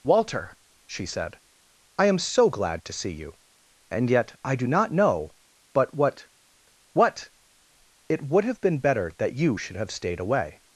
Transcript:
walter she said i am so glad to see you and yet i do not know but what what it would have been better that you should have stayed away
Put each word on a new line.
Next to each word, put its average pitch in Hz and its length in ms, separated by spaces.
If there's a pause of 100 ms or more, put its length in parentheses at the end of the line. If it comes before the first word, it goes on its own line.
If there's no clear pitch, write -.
walter 147 540 (300)
she - 180
said 87 340 (560)
i 196 120
am 190 100
so 226 320
glad 90 380
to - 60
see - 200
you 76 220 (560)
and 117 180
yet 120 340
i 131 140
do 127 100
not 160 280
know 107 380 (420)
but 131 200
what 139 320 (680)
what - 360 (800)
it 156 140
would 165 240
have 254 160
been 170 160
better 117 400
that 120 180
you 131 240
should - 200
have 104 140
stayed 90 300
away 95 400 (140)